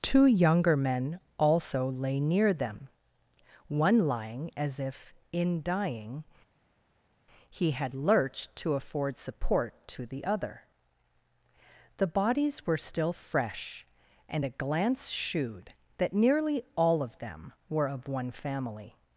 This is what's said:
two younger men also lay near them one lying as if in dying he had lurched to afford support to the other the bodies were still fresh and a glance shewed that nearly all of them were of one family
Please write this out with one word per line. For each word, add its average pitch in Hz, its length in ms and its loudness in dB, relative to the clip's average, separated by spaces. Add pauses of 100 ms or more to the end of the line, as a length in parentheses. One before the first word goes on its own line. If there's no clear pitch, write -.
two 269 240 6
younger 175 500 6
men 135 440 -2 (180)
also 151 500 2
lay 135 320 -2
near 185 340 2
them 131 360 -6 (760)
one 165 400 4
lying 120 500 -4
as 143 220 -2
if - 340 -8 (180)
in 175 300 0
dying 147 640 -4 (1300)
he 165 220 0
had 127 220 -4
lurched 156 640 0
to 156 200 -2
afford 139 420 -4
support - 560 0 (140)
to - 180 -10
the 131 200 -10
other 175 360 -4 (1400)
the 190 100 2
bodies 247 600 0
were 160 100 2
still 165 360 -2
fresh - 720 -4 (440)
and 147 160 -2
a 131 80 -4
glance 165 580 -2
shewed 113 640 -4 (260)
that 180 140 0
nearly 294 500 2 (120)
all 165 260 4
of 123 180 -6
them 82 340 -12 (160)
were 151 180 0
of 135 220 -8
one 127 220 -4
family 120 680 -8 (200)